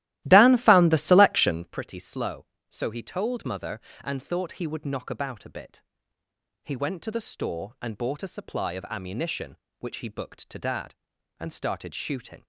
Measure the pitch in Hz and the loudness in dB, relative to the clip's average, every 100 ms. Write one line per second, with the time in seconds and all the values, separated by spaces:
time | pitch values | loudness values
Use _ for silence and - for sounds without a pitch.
0 | _ _ 135 190 247 247 - 185 170 147 | _ _ 6 8 10 6 6 8 8 4
1 | - 185 202 - - 82 87 - - 90 | 6 8 8 6 0 0 -6 -10 -10 -12
2 | - 131 110 73 _ _ _ - 127 117 | -10 -6 -6 -6 _ _ _ -6 -6 -6
3 | - 185 220 247 127 98 82 107 - - | -8 -4 -4 -4 -6 -6 -6 -8 -12 -14
4 | - 139 - 175 180 - 160 151 143 135 | -8 -8 -4 -4 -4 -6 -6 -4 -4 -6
5 | - 120 139 120 - 78 67 - _ _ | -6 -6 -6 -8 -12 -14 -14 -20 _ _
6 | _ _ _ _ _ _ - 131 143 175 | _ _ _ _ _ _ -8 -4 -4 -4
7 | - 127 - - 113 82 101 _ 117 104 | -6 -6 -6 -6 -4 -4 -8 _ -10 -4
8 | 120 147 185 - - 120 92 92 - 107 | -4 -4 -8 -10 -8 -4 -4 -4 -8 -8
9 | 92 101 160 - 80 - _ _ 120 - | -6 -4 -4 -6 -10 -14 _ _ -10 -8
10 | 113 - 90 - - - 127 120 - _ | -10 -8 -10 -12 -12 -8 -6 -6 -8 _
11 | _ _ _ _ 165 - 123 95 87 - | _ _ _ _ -10 -6 -4 -4 -6 -8
12 | - 135 - - | -6 -8 -8 -18